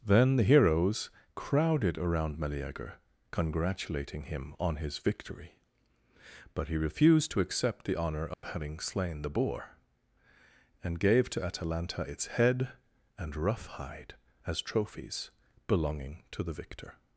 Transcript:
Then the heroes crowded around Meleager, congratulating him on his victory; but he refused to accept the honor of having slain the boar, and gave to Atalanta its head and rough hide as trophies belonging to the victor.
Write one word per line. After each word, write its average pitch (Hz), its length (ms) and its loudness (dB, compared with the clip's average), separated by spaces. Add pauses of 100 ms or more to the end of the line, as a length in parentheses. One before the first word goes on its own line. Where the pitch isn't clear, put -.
Then 120 320 6
the 123 80 4
heroes 95 680 4 (240)
crowded 143 640 0
around 80 400 0
Meleager, 71 600 -6 (300)
congratulating 80 960 -2
him 71 360 -8
on 82 180 0
his 73 200 -6
victory; - 640 -6 (960)
but 73 140 -2
he 78 80 2
refused 151 540 6
to 101 100 2
accept - 420 -2
the 95 120 0
honor 80 300 -2
of - 280 -10
having 78 260 -6
slain 87 400 -4
the 73 100 -4
boar, 80 460 -2 (1040)
and 85 160 -4
gave 110 300 6
to - 160 -4
Atalanta 85 600 -4
its 71 260 -6
head 127 460 2 (440)
and 76 180 -6
rough 92 300 -2
hide - 480 -12 (320)
as 82 160 -4
trophies - 720 -6 (340)
belonging 76 640 -2
to - 140 -6
the 82 100 -4
victor. - 400 -12 (220)